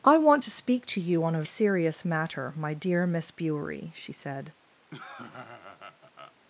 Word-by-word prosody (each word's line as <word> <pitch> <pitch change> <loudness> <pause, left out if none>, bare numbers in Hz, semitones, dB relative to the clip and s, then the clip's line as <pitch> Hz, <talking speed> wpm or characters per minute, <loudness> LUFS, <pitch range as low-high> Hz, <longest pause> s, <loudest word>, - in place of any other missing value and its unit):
"I 285 +3 +10
want 295 -2 +7
to 220 - -5
speak 250 +3 -1
to 195 - -1
you 170 -2 +1
on 165 0 +1
a 160 - -1
serious 175 -3 0
matter, 160 -4 -2
my 155 -1 -4
dear 175 +3 0
Miss 170 -2 -2
Bewery," 155 0 -5
she - - -12
said. 140 +3 -10
165 Hz, 150 wpm, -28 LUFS, 155-195 Hz, -, I